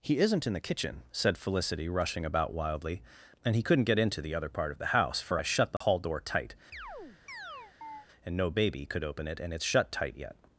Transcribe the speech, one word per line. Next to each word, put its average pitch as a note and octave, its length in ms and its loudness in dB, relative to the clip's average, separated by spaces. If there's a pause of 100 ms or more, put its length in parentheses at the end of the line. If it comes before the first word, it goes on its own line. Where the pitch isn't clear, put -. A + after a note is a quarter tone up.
"He D3 140 2
isn't F#3+ 300 4
in A2 60 2
the E2+ 60 0
kitchen," - 520 -4
said F#2+ 260 2
Felicity F2 500 0
rushing F2 380 0
about D#2+ 300 0
wildly, D#2 480 -2 (420)
"and A2+ 100 4
he A#2 60 4
couldn't C#3 220 4
get G#2+ 160 4
into A2 200 2
the D2+ 140 -4
other D#2 160 -2
part D#2 220 -2
of C#2+ 80 -8
the - 80 -4
house, G2+ 340 2
for F2 180 0
I D#2+ 60 2
shut - 320 2
the - 140 -2
hall F#2+ 120 4
door D#2+ 220 -2
tight, - 340 -4 (1700)
and F2 120 -4
no F#2 120 2
baby D#2 360 0
could D#2+ 180 -6
open D2+ 240 -6
it D#2 140 -6
and E2+ 120 -6
it's E2 120 -6
shut - 260 0
tight - 240 -4
yet. - 220 -12 (220)